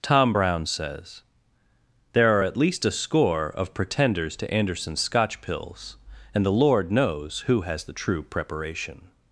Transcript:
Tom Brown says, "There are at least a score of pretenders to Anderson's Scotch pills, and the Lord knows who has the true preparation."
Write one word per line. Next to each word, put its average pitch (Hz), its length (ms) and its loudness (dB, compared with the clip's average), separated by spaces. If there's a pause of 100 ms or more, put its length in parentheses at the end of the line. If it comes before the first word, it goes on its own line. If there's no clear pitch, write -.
Tom 135 320 4
Brown 90 340 2
says, 78 580 -10 (880)
"There 113 260 6
are 98 60 4
at 92 140 -2
least - 280 0
a 98 60 2
score 85 580 0
of - 240 -6
pretenders 95 640 0
to - 160 -6
Anderson's 90 460 -2
Scotch - 420 -2
pills, - 560 -10 (360)
and 98 120 4
the 98 60 2
Lord 110 400 4
knows 80 500 -2
who 120 200 2
has 82 220 -6
the 76 100 -14
true 85 280 -4
preparation." 78 880 -8 (220)